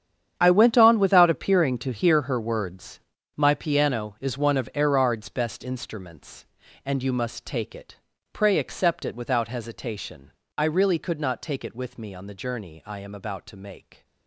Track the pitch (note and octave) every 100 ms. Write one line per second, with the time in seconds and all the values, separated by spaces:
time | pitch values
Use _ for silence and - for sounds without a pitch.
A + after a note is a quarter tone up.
0 | _ _ _ _ F3+ F3+ A#3 A#3+ A3+ A3+
1 | G3 F#3 E3+ D#3 - F#3+ D3 B2 C3+ A2+
2 | F3+ D#3 C3 B2+ A2 A2+ F#2+ F#2 - -
3 | _ _ _ - D3 D3 D#3 C#3+ D3 A#2+
4 | G#2+ - C3+ B2+ C#3+ C#3 A#2 C#3+ D3 C#3
5 | B2+ A2+ - - A#2 - B2+ B2+ - G#2
6 | F2+ D#2+ - - _ _ - - C3+ C#3
7 | C3 B2+ A#2 - - C3+ A2 E2 - -
8 | _ _ _ - G#3 F3+ C3 - F3 -
9 | B2+ G#2+ A#2+ B2 A2 B2 A2 - B2 G#2+
10 | - D2+ C#2 _ _ - D#3 E3 G3 E3
11 | - D3+ C#3+ A#2+ - C#3 G#2+ A#2 B2+ -
12 | G#2+ F#2 G2 G2 B2+ B2 F#2 D#2 G#2 G2+
13 | G2+ G2+ G#2 G2 - G2+ G2 E2+ _ -
14 | _ _